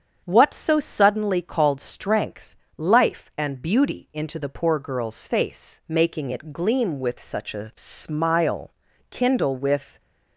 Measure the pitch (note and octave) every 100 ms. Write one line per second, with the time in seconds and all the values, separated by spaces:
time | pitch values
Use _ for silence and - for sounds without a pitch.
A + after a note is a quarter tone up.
0 | _ _ - G3 D4 - - D#4 - -
1 | G#3 G#3 G#3 F#3 - - D3+ C3+ - -
2 | F#3+ G#3+ A#2 - - - _ - D#3+ A#3
3 | G#3+ - - - D3 C3+ D#3 A3 C#4 F2
4 | - D3+ D3+ D#3 C#3 - E3 D3+ C#3 B2+
5 | A2+ - - A3 A#2 - - - - D#3+
6 | E3 E3 C#3 B2 D#3 C#3+ F3+ C4 A3 C#3
7 | B2+ - - G#2+ - G#2+ A2 - - -
8 | - D3+ E3 E3 D#3+ F2+ - _ _ _
9 | _ - B3 C4 D3 C3 C#3 C#3+ - -
10 | _ _ _